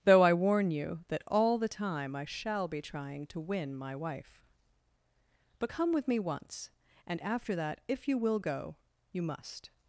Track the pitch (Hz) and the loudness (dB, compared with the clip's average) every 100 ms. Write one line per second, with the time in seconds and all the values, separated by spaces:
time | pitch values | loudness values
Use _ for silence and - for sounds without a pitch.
0 | - 190 175 175 190 208 196 147 156 165 | 10 10 10 6 4 4 2 0 -4 -8
1 | - 160 - 208 226 233 220 - 202 156 | -6 -6 0 2 4 2 -2 -2 -4 -2
2 | 139 139 147 - 220 208 175 151 147 151 | -4 -6 -8 -8 -4 -4 -4 -6 -8 -8
3 | 139 143 147 170 160 196 139 135 135 135 | -8 -8 -8 -10 -4 -4 -4 -6 -8 -6
4 | 160 139 - - _ _ _ _ _ _ | -6 -8 -12 -20 _ _ _ _ _ _
5 | _ _ _ _ _ _ 233 - 339 320 | _ _ _ _ _ _ -6 0 2 2
6 | 254 233 180 143 - - - _ _ _ | 2 0 0 -6 -8 -14 -14 _ _ _
7 | - 170 175 233 - 175 151 - - 262 | -8 -6 -2 -4 -2 -4 -4 -6 -4 -4
8 | - 262 226 214 170 135 - 156 _ _ | 0 0 2 0 -2 -4 -8 -14 _ _
9 | _ 180 170 139 - - - _ | _ -4 -4 -6 -12 -16 -20 _